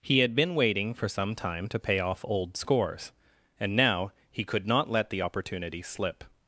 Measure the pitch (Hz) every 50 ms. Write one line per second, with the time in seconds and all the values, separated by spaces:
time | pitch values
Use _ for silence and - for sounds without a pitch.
0 | _ - 139 131 127 120 117 131 156 180 175 156 127 110 101 98 101 110 117 -
1 | - 101 - - 98 101 113 - - 92 85 85 95 107 - - - - 98 95
2 | 90 92 92 - - - 107 98 92 87 - - - - 143 123 101 80 - -
3 | - - _ _ _ _ _ _ _ _ _ _ 101 98 101 117 131 123 98 87
4 | 95 101 _ _ _ _ _ - 104 - - 107 92 104 117 135 156 135 113 110
5 | 107 - - 92 90 87 - 98 - - 101 90 87 82 80 87 90 - - -
6 | 98 87 80 _ - - _ _ _